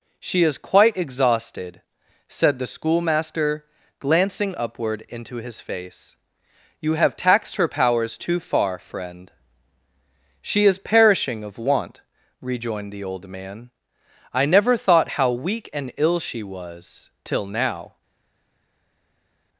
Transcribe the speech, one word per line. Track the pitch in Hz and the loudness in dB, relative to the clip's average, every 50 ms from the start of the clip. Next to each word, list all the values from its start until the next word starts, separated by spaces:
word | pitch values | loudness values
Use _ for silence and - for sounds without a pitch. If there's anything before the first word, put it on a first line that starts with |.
| _ _ _ _ | _ _ _ _
'She | - - - 185 170 | -8 -2 0 2 2
is | 156 139 | 2 2
quite | - - - - 196 214 233 - | -2 -4 4 6 6 6 6 4
exhausted,' | 190 175 135 123 127 135 123 117 113 - - - - 92 90 87 - _ _ _ _ _ _ _ _ _ _ | 0 -6 -4 0 2 4 4 4 2 0 -8 -8 -8 -10 -10 -10 -16 _ _ _ _ _ _ _ _ _ _
said | - - 165 151 139 | -2 2 2 2 2
the | 123 127 | 0 -6
schoolmaster, | - - - - 160 165 170 170 165 156 156 160 - - 160 151 151 151 151 _ _ _ _ _ _ _ _ | -6 -6 -4 0 0 0 2 2 0 0 0 -2 -4 -4 -4 -2 -2 -4 -6 _ _ _ _ _ _ _ _
glancing | - 135 160 170 185 196 - - 208 196 185 | 0 2 2 2 2 0 -2 -4 -4 -4 -2
upward | - 120 113 _ - 117 110 110 107 - _ | -4 -6 -6 _ -4 -4 -4 -4 -6 -8 _
into | 123 117 120 - 127 | -12 -12 -10 -8 -10
his | 120 110 123 110 - | -8 -8 -8 -12 -12
face. | - - 101 90 90 90 - - - - - _ _ _ _ _ _ _ _ _ _ _ _ _ | -8 -8 -8 -8 -8 -10 -14 -14 -14 -16 -18 _ _ _ _ _ _ _ _ _ _ _ _ _
'You | - 156 160 | -2 -2 2
have | 151 165 139 - - | 4 2 2 2 2
taxed | - 185 190 220 - - - | 4 4 4 4 2 -4 0
her | - 180 156 | 0 0 0
powers | - 156 135 123 120 117 113 113 - | 2 2 2 4 4 2 0 -2 -6
too | - - - 175 175 | -6 -4 -4 -4 -4
far, | - - - 127 104 95 92 | -2 0 0 0 2 0 -2
friend.' | 90 - - - 98 92 90 90 90 90 - _ _ _ _ _ _ _ _ _ _ _ _ _ _ _ _ _ _ _ _ _ _ | -8 -12 -10 -8 -8 -8 -8 -10 -14 -18 -20 _ _ _ _ _ _ _ _ _ _ _ _ _ _ _ _ _ _ _ _ _ _
'She | - - - 208 208 | -6 -2 0 4 4
is | 202 185 | 4 4
perishing | - _ - 220 226 226 214 196 - - - 117 110 107 | 2 _ 2 6 6 8 6 6 4 0 -4 -4 -6 -8
of | 104 101 | -10 -10
want,' | 123 113 131 143 120 87 - - - _ _ _ _ _ _ _ _ | -4 0 0 0 0 0 -6 -12 -20 _ _ _ _ _ _ _ _
rejoined | - 127 127 120 117 117 110 104 104 101 101 | -6 -4 -4 -4 -4 -4 -4 -4 -6 -8 -8
the | 101 98 | -8 -6
old | 95 95 92 90 | -6 -6 -8 -8
man. | 92 95 95 95 95 101 110 120 123 _ _ _ _ _ _ _ _ _ _ _ _ | -10 -10 -10 -10 -10 -10 -12 -14 -18 _ _ _ _ _ _ _ _ _ _ _ _
'I | - 127 139 | -2 0 2
never | 147 170 202 202 240 247 | 6 4 4 6 4 0
thought | 214 - - 175 165 - - - - | 2 4 6 6 6 4 2 0 0
how | 139 127 | 2 2
weak | 123 123 131 175 214 226 _ - - | 2 0 -2 -4 -4 -6 _ -8 -8
and | 147 139 123 - - | -6 -6 -6 -2 0
ill | 147 165 175 | 2 2 2
she | 170 - - - 117 | 0 -2 -4 -6 -6
was, | 107 98 95 92 90 87 85 87 90 - - - - - _ _ _ | -8 -6 -8 -8 -8 -10 -12 -12 -14 -14 -14 -14 -16 -18 _ _ _
till | - 147 117 101 | -4 -4 -2 -2
now. | 98 101 113 127 123 95 85 85 - _ _ _ _ _ _ _ _ _ _ _ _ _ _ _ _ _ _ _ _ _ _ _ _ _ _ _ _ _ _ _ _ _ | -2 -2 -2 -2 -2 -2 -6 -10 -14 _ _ _ _ _ _ _ _ _ _ _ _ _ _ _ _ _ _ _ _ _ _ _ _ _ _ _ _ _ _ _ _ _